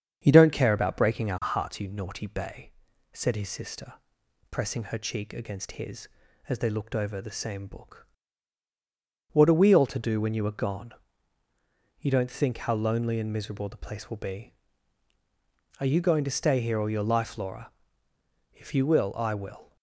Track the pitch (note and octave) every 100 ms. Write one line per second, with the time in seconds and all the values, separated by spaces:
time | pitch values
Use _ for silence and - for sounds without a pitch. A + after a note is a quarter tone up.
0 | _ _ D3 D3+ D#3+ - B2 G#2 F#2+ -
1 | A2 - G#2+ F#2 - A2 - - G2 G2+
2 | F2+ - G#2 F#2+ E2+ - - - _ _
3 | _ - - G#2+ G2 - A2 - - -
4 | _ _ _ _ _ - A2 B2 G#2+ A2
5 | - A2 G2+ B2 A#2+ G2 - - G#2 A2
6 | - _ _ _ - B2 A2+ G#2+ - A2+
7 | G#2 G2+ G#2 - A2+ G2 G2 - - -
8 | _ _ _ _ _ _ _ _ _ _
9 | _ _ _ D3+ D3+ D#3+ G3+ F#3 C3 -
10 | A#2 A2 A2 A2 G#2 G#2 G#2 F#2+ A#2 -
11 | _ _ _ _ _ _ _ _ _ _
12 | C#3+ C3 B2 - C3+ A#2 - A2 A2 A#2
13 | A#2 A2+ A2 G#2+ G#2 G2 G2+ - - G2+
14 | - G#2+ G2+ F#2+ A2 _ _ _ _ _
15 | _ _ _ _ _ _ _ - C3+ D#3
16 | F3 D#3 C3+ - D#3+ C3 A#2 A2 G#2+ G#2+
17 | G#2+ A#2 A2+ - F#2+ A2 A#2 _ _ _
18 | _ _ _ _ _ _ - C3+ C3+ D3+
19 | G2+ A#2 A2+ G#2 G2 - - _